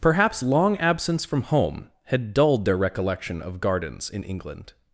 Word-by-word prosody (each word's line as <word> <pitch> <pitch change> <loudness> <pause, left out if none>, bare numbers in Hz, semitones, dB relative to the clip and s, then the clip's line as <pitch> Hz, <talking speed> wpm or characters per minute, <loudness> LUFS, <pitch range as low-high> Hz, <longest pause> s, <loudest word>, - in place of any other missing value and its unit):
Perhaps 200 - +4
long 165 +11 +3
absence 170 0 +1
from 145 -5 -1
home - - -1
had 120 -5 -2
dulled 140 -4 +4
their 95 -1 +2
recollection 95 -3 -3
of 90 +2 -11
gardens 90 -4 -3
in 100 -2 -8
England. 95 -2 -11
125 Hz, 160 wpm, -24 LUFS, -, -, Perhaps